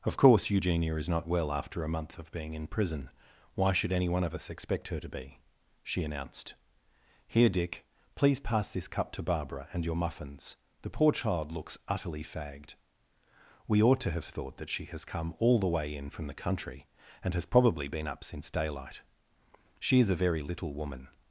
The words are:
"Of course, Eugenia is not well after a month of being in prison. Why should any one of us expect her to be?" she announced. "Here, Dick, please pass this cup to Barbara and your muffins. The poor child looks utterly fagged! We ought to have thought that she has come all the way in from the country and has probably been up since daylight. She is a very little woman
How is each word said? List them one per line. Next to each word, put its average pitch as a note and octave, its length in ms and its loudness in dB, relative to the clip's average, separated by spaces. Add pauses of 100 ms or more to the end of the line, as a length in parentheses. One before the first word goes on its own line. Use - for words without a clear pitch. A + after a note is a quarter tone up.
"Of - 140 0
course, B2 320 8
Eugenia E2+ 460 2
is D#2+ 140 -2
not E2 180 0
well E2 240 0
after D2 320 -4
a D#2 60 -2
month D#2+ 280 -4
of E2 140 -14
being D#2+ 220 -8
in D#2 140 -6
prison. D#2+ 440 -2 (420)
Why F#2+ 180 2
should F#2 200 -2
any F2+ 180 2
one F2+ 140 2
of E2+ 100 -2
us - 160 -6
expect - 380 -4
her E2 120 -4
to D2 100 -8
be?" C#2 320 -10 (420)
she - 200 -2
announced. C#2+ 520 -6 (720)
"Here, A#2 220 6
Dick, F2 360 -2 (300)
please C#3 240 4
pass A2 320 0
this F2+ 160 -4
cup - 240 -4
to - 120 -8
Barbara D2 500 -4
and E2+ 120 -2
your E2 100 -2
muffins. D#2 600 -6 (260)
The - 80 -8
poor D3+ 220 4
child E2+ 400 -2
looks D#2+ 260 -6 (100)
utterly E2+ 360 -4
fagged! D2 500 -10 (920)
We G#2+ 160 6
ought C3 160 6
to - 120 -2
have D#2 140 -4
thought C2+ 320 -8
that D#2 120 -10
she - 160 -4
has E2 200 -6
come E2 320 -4
all A#2+ 220 4
the G2 80 2
way D2+ 280 -2
in C#2+ 140 -8
from D#2 160 -8
the C#2+ 80 -8
country C#2+ 540 -4 (360)
and F#2 120 0
has F2 100 0
probably F2+ 420 4
been D#2 200 -4
up C#2+ 160 -8
since - 260 -6
daylight. D2+ 540 -4 (760)
She - 200 4
is A2 100 6
a F2+ 140 2
very E2+ 180 2
little D#2 320 -4
woman C#2 360 -6 (220)